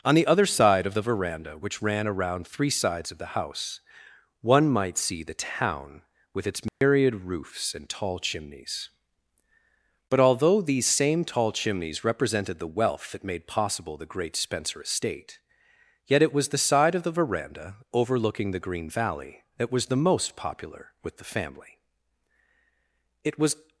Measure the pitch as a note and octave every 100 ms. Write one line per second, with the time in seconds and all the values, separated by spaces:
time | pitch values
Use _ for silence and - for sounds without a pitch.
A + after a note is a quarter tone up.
0 | C3 D#3 D3 F3 G3 - A2 F#2+ F#2+ G#2
1 | G#2 A2 F2 D#2+ D#2+ D#2 G2 - G#2+ G#2
2 | G#2+ F#2+ F2+ F2+ E2+ - C#3+ - G2 E2+
3 | - - - A2 D2+ - - - _ -
4 | - - _ _ A2 C3+ D#3 A#2 F#2 -
5 | - E2+ D2+ - - - A#2 D2 C#2 D2
6 | _ _ _ F#2+ G2+ - A2+ _ C#3 C#3
7 | C3+ G#2+ F2+ F2 C#2+ - - D#2 C#2+ -
8 | G2+ F2+ - E2+ D2+ C#2+ - - - _
9 | _ _ _ _ _ _ _ _ _ _
10 | _ C3+ C3 B2 D#3 G#3 D#3+ C3+ - -
11 | C#3+ E3 E3+ - A2 - A2 F#2+ E2 D2+
12 | A#2 A2+ A#2+ G#2+ F#2+ E2 E2+ E2+ A2 -
13 | - - G2 F2 - - G#2 - E2 D2+
14 | D#2 F#2+ E2 - - F2 D2+ D#2 - -
15 | A2+ D#2 - - _ _ _ _ _ _
16 | _ C#3 D#3 C#3+ C3+ D#3 - C#3+ D#3 F3+
17 | E3+ E3 E3 E2+ C#2+ D2 E2 G2 _ A#2+
18 | A#2+ B2+ A2 - G2+ F#2 F#2 F2 D#2+ A2+
19 | A2+ D2 C2+ - _ - A#2+ B2+ - C3
20 | E3+ D#3 - - E2 - E2 D#2+ - _
21 | D#2+ - - A2+ D#2 C#2 - - _ _
22 | _ _ _ _ _ _ _ _ _ _
23 | _ _ D3 C#3+ D3+ - _ _